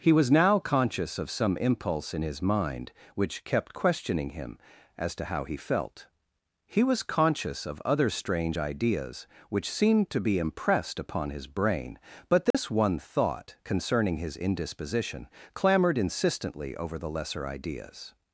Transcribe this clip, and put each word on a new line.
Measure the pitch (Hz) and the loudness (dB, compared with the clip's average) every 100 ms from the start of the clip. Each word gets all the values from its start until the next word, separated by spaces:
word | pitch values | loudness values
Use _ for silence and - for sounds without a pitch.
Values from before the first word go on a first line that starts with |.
He | 165 | 6
was | 156 127 | 6 8
now | 151 185 208 | 6 6 4
conscious | - 135 123 - 82 - | 2 2 2 0 -4 -4
of | 76 | -6
some | - 107 87 | 0 0 2
impulse | 123 120 92 78 - | 2 0 0 -4 -4
in | 82 | -4
his | 78 69 | -4 -2
mind | 90 104 80 64 62 - - | 0 0 0 -4 -10 -16 -12
which | - 98 - | -2 -2 -2
kept | - 120 - | -2 -2 -2
questioning | - 185 170 - 85 71 | 0 0 0 -2 -2 -2
him | - 62 - - - _ - | -6 -10 -12 -20 -20 _ -6
as | 85 | -6
to | - | -4
how | 80 82 | -4 -4
he | 67 73 | -4 -8
felt. | - 120 62 - - _ _ _ _ _ | -2 -2 -2 -10 -20 _ _ _ _ _
He | _ - | _ 0
was | 254 254 | 2 0
conscious | - - 160 151 - 69 - | -2 2 2 2 -4 -6 -8
of | 76 | -6
other | - 143 123 | -2 2 2
strange | - - 85 82 82 | 0 -2 0 0 0
ideas | 73 71 117 87 64 65 - - - | -4 -2 0 0 -4 -10 -18 -20 -4
which | 101 - | -4 -4
seemed | - 214 220 196 | 2 4 4 2
to | 127 | 0
be | 101 92 | 2 2
impressed | 82 - - 175 87 - | 0 -2 0 0 0 -8
upon | 78 85 73 | -6 -4 -4
his | 71 67 | -6 -8
brain, | 73 107 82 62 - - - - | -2 0 0 -6 -14 -20 -20 0
but | 180 - | 2 4
this | - - | 0 0
one | 110 107 80 | 2 4 2
thought | - - 107 60 - - - | -2 0 0 -2 -12 -20 -4
concerning | 95 - 120 104 80 | -4 2 2 2 0
his | 82 71 | -4 -4
indisposition | 90 87 78 - 73 117 - 67 60 - - | -2 -2 -4 -6 -4 -4 -4 -10 -14 -20 -18
clamored | - 190 190 180 135 | 0 4 4 4 2
insistently | 92 - 180 - 90 73 69 55 | 0 2 -2 0 -8 -6 -8 -6
over | 82 80 | -6 -6
the | 78 | -4
lesser | 78 76 85 69 | -6 -6 -6 -6
ideas. | 69 76 64 50 - - _ _ | -6 -8 -8 -12 -16 -20 _ _